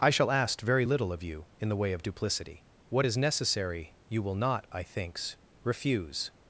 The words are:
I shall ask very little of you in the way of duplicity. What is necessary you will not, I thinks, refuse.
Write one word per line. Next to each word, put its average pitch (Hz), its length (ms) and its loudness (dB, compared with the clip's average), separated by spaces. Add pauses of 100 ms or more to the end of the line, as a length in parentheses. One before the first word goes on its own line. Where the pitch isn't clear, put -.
I 139 60 8
shall 135 220 4
ask 135 300 2
very 123 260 4
little 123 260 0
of 85 100 -6
you 82 260 -8 (120)
in 107 100 -2
the 107 60 2
way 101 160 2
of 87 120 -2
duplicity. - 640 -4 (200)
What 131 200 2
is 117 100 0
necessary 101 800 -2 (140)
you 110 120 0
will 98 140 -2
not, 117 340 0
I 90 140 -6
thinks, - 540 -8 (260)
refuse. 110 680 -2 (180)